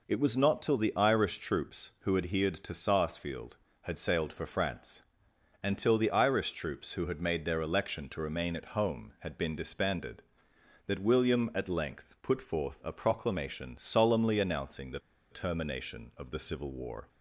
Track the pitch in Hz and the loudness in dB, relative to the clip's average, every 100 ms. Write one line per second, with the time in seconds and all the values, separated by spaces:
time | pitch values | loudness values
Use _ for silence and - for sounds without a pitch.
0 | - 110 139 120 143 151 - 131 107 - | 0 2 4 6 4 4 0 2 2 4
1 | 104 110 101 - - 92 - - - _ | 6 6 4 0 0 0 0 -8 -14 _
2 | - 95 82 92 98 85 - 90 - 98 | 0 0 2 0 0 0 -6 -2 2 4
3 | 85 - 76 64 60 - _ _ - 80 | 2 -2 -8 -8 -10 -16 _ _ -8 -2
4 | - 85 76 - 78 - 78 58 - - | 0 2 0 -4 -6 -2 -2 -4 -12 -14
5 | _ _ _ _ _ _ 101 95 120 113 | _ _ _ _ _ _ -2 0 4 4
6 | 110 107 131 123 90 - 82 69 - - | 4 4 4 2 -2 -4 -6 -6 -6 -4
7 | 82 78 85 85 78 82 80 92 - - | -4 -2 0 0 0 0 2 0 -2 -8
8 | 69 - 78 82 87 82 - 110 101 64 | -8 -6 -4 -2 -2 -4 -4 -2 0 -2
9 | 55 - 82 73 85 78 - - 98 90 | -12 -10 -10 -4 -4 -2 -6 -2 0 0
10 | 65 55 _ _ _ _ _ - - 98 | -6 -12 _ _ _ _ _ -16 -4 0
11 | 101 127 123 123 117 98 92 85 73 - | 4 6 6 4 2 -2 -2 -2 -2 -8
12 | - - - 131 - 80 69 - - - | -20 -12 -2 -2 0 -2 -2 -6 -10 -2
13 | 113 113 120 90 69 - 65 60 - 113 | 0 0 -2 -2 -4 -8 -12 -10 0 4
14 | 113 113 113 107 95 76 67 - 67 67 | 6 6 4 2 2 0 -2 -8 -8 -10
15 | _ _ _ - 92 85 76 64 - 58 | _ _ _ -6 -2 -2 -4 -4 -8 -10
16 | 58 - 65 71 - 76 71 65 62 55 | -14 -14 -8 -4 -4 -4 -6 -6 -8 -10
17 | - _ | -12 _